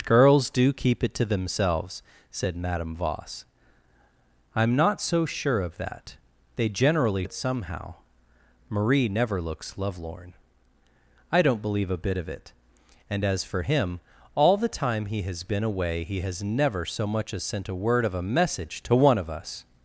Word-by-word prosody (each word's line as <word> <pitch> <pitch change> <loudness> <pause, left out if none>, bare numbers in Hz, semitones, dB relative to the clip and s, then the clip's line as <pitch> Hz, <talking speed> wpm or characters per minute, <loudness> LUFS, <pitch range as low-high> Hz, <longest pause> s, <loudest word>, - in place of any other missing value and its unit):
'Girls 135 +2 +7
do 130 +2 +4
keep 130 -2 0
it 120 - 0
to 120 - +1
themselves,' 95 -4 -1 0.3
said 90 -4 -3
Madame 85 -2 -4
Voss. 85 -2 -5 1.1
'I'm 115 +2 +3
not 185 +9 +3
so 170 -5 +2
sure 135 -7 0
of 85 -3 -7
that. - - -9 0.4
They 115 -2 0
generally 115 - +2
it 95 - -8
somehow. 130 -8 -5 0.7
Marie 115 +5 +3
never 105 -3 -1
looks 80 -1 -8
lovelorn. 90 -2 -7 1.0
I 175 +1 +7
don't 125 -9 +2
believe 100 -2 -2
a 90 - -1
bit 95 +2 -2
of 90 - -6
it; - - -11 0.6
and 100 0 -2
as 95 -2 +1
for 90 - -4
him, 95 -12 0 0.3
all 175 +7 +6
the 235 +2 0
time 120 - -2
he 105 0 -4
has 90 -2 -6
been 100 +2 -2
away 90 -6 -2
he 95 +2 -5
has 95 0 -5
never 105 - 0
so 110 +3 -3
much 110 +1 -3
as 90 - -5
sent 100 -3 -4
a 95 - -5
word 120 +5 +2
of 105 -4 -1
a 90 - -3
message 100 - -1
to 120 - +4
one 135 -2 +7
of 85 -4 -5
us.' 80 -5 -9
105 Hz, 170 wpm, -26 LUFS, 90-125 Hz, 1.1 s, Girls